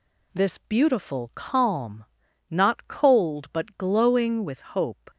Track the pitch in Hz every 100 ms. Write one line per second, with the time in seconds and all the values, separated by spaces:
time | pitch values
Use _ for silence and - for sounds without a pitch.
0 | _ _ _ 175 190 - _ 214 302 233
1 | - 135 120 - - 262 240 160 117 104
2 | 107 _ _ _ _ 165 202 - _ -
3 | 285 254 165 147 - 160 - - 185 208
4 | 240 247 233 226 185 131 - 196 143 104
5 | -